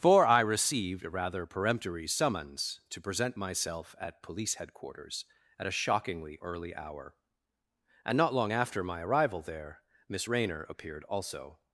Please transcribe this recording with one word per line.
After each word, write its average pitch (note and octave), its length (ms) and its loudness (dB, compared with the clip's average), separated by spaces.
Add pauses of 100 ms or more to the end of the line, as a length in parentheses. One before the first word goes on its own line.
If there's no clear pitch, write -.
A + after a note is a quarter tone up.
For F#3 240 10
I A#2 140 8
received G#2 640 0
a D#2+ 60 -6
rather F2+ 340 -2
peremptory F#2+ 600 0
summons D#2+ 840 -2
to - 100 -10
present G2+ 380 -2
myself E2+ 640 -6
at E2+ 240 -10
police G2+ 300 -6
headquarters - 720 -12 (340)
at F#2+ 80 -6
a F#2+ 40 -2
shockingly E2+ 680 -2
early E2+ 360 -8
hour, D2 400 -12 (920)
and A2 100 0
not D3+ 160 4
long A#2 220 2
after A#2 300 0
my F2 180 -4
arrival A#2 400 2
there, D#2 400 -10 (260)
Miss G2 220 -6
Raynor G#2+ 360 0
appeared D#2 420 -12
also. D2+ 540 -6 (140)